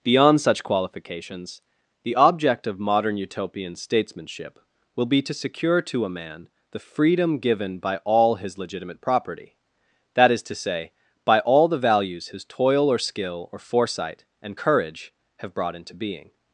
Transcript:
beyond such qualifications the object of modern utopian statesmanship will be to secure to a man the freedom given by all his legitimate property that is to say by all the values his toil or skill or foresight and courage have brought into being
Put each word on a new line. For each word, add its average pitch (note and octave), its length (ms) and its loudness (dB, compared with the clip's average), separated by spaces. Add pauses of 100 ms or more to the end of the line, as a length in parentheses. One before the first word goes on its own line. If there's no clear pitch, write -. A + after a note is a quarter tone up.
beyond C#3 380 6
such - 220 2
qualifications F2+ 960 -6 (420)
the A#2 120 -4
object D3 500 4
of G2 140 -6
modern G#2 380 0
utopian F#2+ 580 -8
statesmanship E2 840 -6 (380)
will B2 100 -2
be C#3 160 2
to C#3 120 -10
secure E3 500 -2
to A#2+ 220 -4
a F#2+ 40 -6
man E2 380 -14 (240)
the G#2+ 80 -10
freedom E3 580 0
given G#2 400 -2
by F#2+ 200 -4
all A2+ 380 4
his F#2 220 -10
legitimate F2+ 440 -12
property A#2 520 -4 (640)
that B2 160 6
is A#2 120 -2
to G#2 120 -8
say E2 360 -6 (320)
by A2 180 6
all D3 260 6
the E3 100 0
values G2+ 520 0
his - 160 -14
toil C#3 440 2
or B2 80 2
skill F2+ 540 -8
or G2 80 -14
foresight A2+ 640 -2 (180)
and G#2 160 -12
courage F2+ 560 -2 (260)
have G2 160 -14
brought F2 220 -4
into E2+ 180 -18
being F2+ 360 -8 (240)